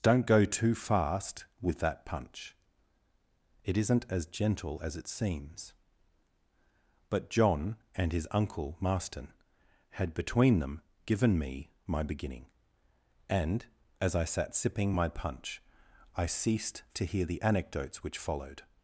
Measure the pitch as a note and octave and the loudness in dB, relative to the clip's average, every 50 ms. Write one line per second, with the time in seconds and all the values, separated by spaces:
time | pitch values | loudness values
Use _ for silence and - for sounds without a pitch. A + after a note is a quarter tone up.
0 | - A2 A#2+ B2+ A#2+ - A2 G#2+ G#2 G2 - - A#2 A2+ A#2 - - - A2+ F#2+ | 6 6 6 6 6 6 8 8 8 6 2 2 2 2 2 0 0 2 2 2
1 | D#2+ C#2+ F2 G2 - - - - - _ _ _ - F2 D#2 - E2 D#2+ D2+ - | 4 2 -2 -4 -4 -8 -12 -14 -18 _ _ _ -2 -2 0 2 0 -2 -2 -4
2 | _ - - C#2+ B1 - - - - - - _ _ _ _ _ _ _ _ _ | _ -8 -8 -8 -8 -10 -14 -16 -16 -16 -18 _ _ _ _ _ _ _ _ _
3 | _ _ _ _ _ _ _ _ _ _ _ _ - G2+ F2+ G#2 G#2+ G#2+ B2 A#2+ | _ _ _ _ _ _ _ _ _ _ _ _ -4 0 0 2 4 4 4 2
4 | - - F#2+ F2+ D#2+ - - - G2+ G#2+ G2 - - D2+ D2+ D2 D#2+ E2 D2+ E2 | 2 0 -2 -2 -2 -4 -4 0 2 2 2 0 -2 -6 -6 -6 -6 -6 -6 -6
5 | - - - - A#2+ G2+ E2+ D2 C#2+ D2+ E2+ - - - - _ _ _ _ _ | -10 -10 -6 -2 -2 -2 -2 -4 -6 -12 -14 -16 -18 -18 -20 _ _ _ _ _
6 | _ _ _ _ _ _ _ _ _ _ _ _ _ _ _ _ _ _ _ _ | _ _ _ _ _ _ _ _ _ _ _ _ _ _ _ _ _ _ _ _
7 | _ _ G#2+ F#2+ - - - A2+ A2+ G#2 E2+ D2 D#2 G2+ A2+ - _ _ _ - | _ _ -4 -4 -4 0 2 4 4 4 4 2 -2 -6 -8 -10 _ _ _ -2
8 | F#2 E2 E2 E2+ - - - G#2 G#2+ G#2 - E2+ D2+ D2 E2+ - F#2+ F#2 F#2+ F2+ | -2 0 0 -2 -4 0 0 0 0 0 -2 -8 -8 -8 -6 -2 0 0 0 0
9 | - - - - C2 - _ _ _ _ _ _ _ _ _ _ _ _ - - | -2 -6 -10 -12 -14 -14 _ _ _ _ _ _ _ _ _ _ _ _ -6 -4
10 | F#2+ E2+ D#2+ - - - - A#2 B2+ C3+ A#2 E2+ C#2 C2+ D2+ D#2+ _ _ _ _ | -4 -4 -2 -6 -6 0 4 6 6 6 6 4 2 -2 -8 -10 _ _ _ _
11 | _ - G#2+ F#2+ B2+ A#2 G2 E2 C#2+ C2 C2 C2+ D2 - _ _ _ - E2+ D2+ | _ -2 2 4 4 4 4 4 0 -2 -8 -10 -12 -14 _ _ _ -2 -2 -2
12 | D#2 D2 D#2 C2+ - C#2 B1+ A#1+ B1+ - _ _ _ _ _ _ _ _ _ _ | 0 -2 -4 -6 -6 -8 -8 -10 -14 -20 _ _ _ _ _ _ _ _ _ _
13 | _ _ _ _ _ - G2 F#2+ D#2 D2+ F#2+ B2 - - _ _ _ _ _ _ | _ _ _ _ _ -2 0 0 2 0 -2 -2 -4 -8 _ _ _ _ _ _
14 | F#2+ F#2 F2 F2 D#2+ - - F#2+ E2 - - - - A2 - - G2+ G2+ F#2+ F2 | -2 0 2 2 0 0 0 -2 -4 -2 -4 -4 -4 -2 -2 0 0 0 2 2
15 | E2+ E2 - - - D#2+ B1+ - - - - - _ _ _ - - - - - | 0 0 -2 -4 -6 -6 -8 -8 -12 -12 -14 -14 _ _ _ -20 -20 -20 -20 -20
16 | - - _ - F2 E2 - - - A#2 A2+ A2 - - - - - _ _ - | -20 -10 _ -4 -2 -2 -2 -2 0 0 0 0 -2 -8 -12 -12 -20 _ _ -6
17 | G2+ E2+ - G2 F2+ E2 F2 - - A2 G#2+ F#2+ D#2 - - D2+ C#2 C2+ - - | -4 -2 0 -2 0 0 -2 0 2 2 2 2 0 -2 -6 -6 -6 -6 -10 -10
18 | - - - - - - D#2+ C#2+ C2+ C#2 C#2 - - _ _ _ | -10 -10 -10 -8 -6 -4 -4 -4 -6 -10 -14 -18 -20 _ _ _